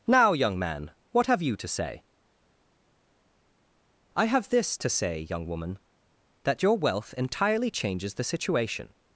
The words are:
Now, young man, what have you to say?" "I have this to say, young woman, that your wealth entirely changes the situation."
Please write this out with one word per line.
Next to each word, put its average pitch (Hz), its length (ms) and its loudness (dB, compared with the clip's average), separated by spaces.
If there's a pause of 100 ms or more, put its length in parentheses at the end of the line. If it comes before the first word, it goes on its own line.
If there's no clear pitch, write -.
Now, 233 260 6
young 113 240 2
man, 78 340 -4 (200)
what 240 160 2
have 226 160 2
you 123 120 0
to - 120 -10
say?" 69 360 -6 (2000)
"I 208 100 2
have 233 240 0
this 240 300 2
to 131 100 -2
say, 82 400 -2
young 85 160 -4
woman, 85 320 -4 (680)
that 135 200 0
your 208 120 4
wealth 117 380 -2
entirely 214 560 0
changes 98 460 -4
the 127 80 -4
situation." 120 680 -2 (220)